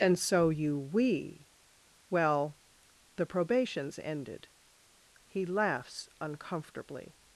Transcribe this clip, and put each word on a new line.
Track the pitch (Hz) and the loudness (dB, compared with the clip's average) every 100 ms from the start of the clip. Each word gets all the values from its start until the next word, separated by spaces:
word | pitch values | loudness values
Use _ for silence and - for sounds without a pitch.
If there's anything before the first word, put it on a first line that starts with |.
'And | 185 180 | 6 4
so | - 185 165 | 4 4 4
you | 156 151 143 | 4 0 0
we. | 135 196 254 160 147 - - _ _ _ _ _ _ | 0 2 2 0 -4 -14 -20 _ _ _ _ _ _
Well, | 180 156 147 147 - _ _ _ _ _ - | 2 4 2 0 -6 _ _ _ _ _ -6
the | 165 | -2
probation's | 180 170 247 254 165 143 - | 0 2 2 2 -2 -6 -8
ended.' | - 151 117 - - _ _ _ _ _ _ _ _ | -6 -6 -8 -12 -16 _ _ _ _ _ _ _ _
He | 196 | -6
laughs | 180 190 208 131 - - - _ | -2 0 0 0 -6 -14 -16 _
uncomfortably. | 156 151 - 170 - - - 139 - - _ | -10 -8 -6 -8 -6 -14 -12 -14 -14 -20 _